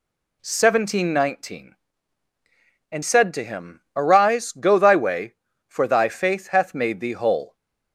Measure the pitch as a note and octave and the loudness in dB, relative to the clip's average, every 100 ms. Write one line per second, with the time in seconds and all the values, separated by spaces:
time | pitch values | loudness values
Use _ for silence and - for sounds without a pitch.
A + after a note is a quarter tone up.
0 | _ _ _ _ - - A3+ A3 G#3 G3+ | _ _ _ _ -10 2 2 2 -2 -2
1 | F3 D3+ C#3 - - E2+ C2 _ _ _ | -2 0 -2 -4 -16 -16 -18 _ _ _
2 | _ _ _ _ _ _ _ _ _ D#3 | _ _ _ _ _ _ _ _ _ -10
3 | D3+ A#3+ G3+ D3 A2+ G2+ F2 E2 _ - | 0 2 2 -4 -8 -12 -12 -20 _ -6
4 | D3 F#3+ G3+ A#3 - C3+ E3 G3+ G3+ F#3+ | 4 4 4 -2 -8 -4 2 4 6 4
5 | G#2+ F2 A2+ _ _ _ _ - B2+ B2 | 2 -4 -8 _ _ _ _ -4 0 2
6 | A2+ - F#3 F#3+ - F#3+ F3+ C#3+ A#2 G2+ | 0 -2 -4 -4 -2 -2 0 -4 -4 -4
7 | A#2+ G#2+ A2+ G2+ - _ _ _ _ | -8 -2 0 0 -4 _ _ _ _